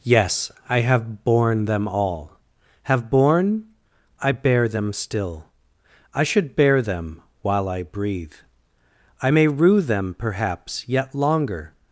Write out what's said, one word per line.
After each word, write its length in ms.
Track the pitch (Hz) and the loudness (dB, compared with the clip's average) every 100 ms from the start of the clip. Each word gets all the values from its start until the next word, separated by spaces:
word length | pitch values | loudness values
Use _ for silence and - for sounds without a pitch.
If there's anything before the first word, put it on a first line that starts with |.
"Yes, 480 | 120 117 92 - - - - | 4 2 2 -4 -10 -16 -2
I 120 | 123 | -2
have 440 | 120 127 113 107 | 2 0 -2 -6
borne 420 | - 117 117 110 | 0 2 2 0
them 220 | 107 104 101 | 0 -2 -2
all! 500 | 98 98 82 76 _ _ _ _ _ | -2 -2 -4 -12 _ _ _ _ _
have 260 | - 131 113 | -2 -2 2
borne? 560 | 135 139 170 196 220 214 _ _ _ _ _ | 2 4 4 0 -2 -8 _ _ _ _ _
I 120 | 135 | -4
bear 400 | 127 135 123 117 | 0 2 2 2
them 240 | 107 104 | -2 -4
still; 560 | 101 - 110 95 80 - _ _ _ _ _ _ | -6 -6 -4 -4 -8 -16 _ _ _ _ _ _
I 100 | 135 | -4
should 320 | 151 214 151 | 0 0 0
bear 260 | 139 143 135 | 2 4 4
them 400 | 107 87 82 80 _ _ | 0 -6 -8 -12 _ _
while 260 | 101 101 95 | -2 -2 -2
I 160 | 92 | -6
breathe! 500 | 85 101 104 95 80 - _ _ _ _ _ _ _ _ | -8 -6 -4 -4 -10 -18 _ _ _ _ _ _ _ _
I 100 | 131 | 0
may 180 | 156 156 | 4 2
rue 340 | 143 175 208 | 4 4 4
them, 320 | 147 104 95 87 | 2 -2 -2 -6
perhaps, 720 | 113 95 104 87 - - - | -6 -4 -6 -6 -10 -14 -4
yet 280 | 127 131 139 | -4 -4 -4
longer." 580 | 143 160 139 85 76 _ _ | 0 0 -2 -6 -12 _ _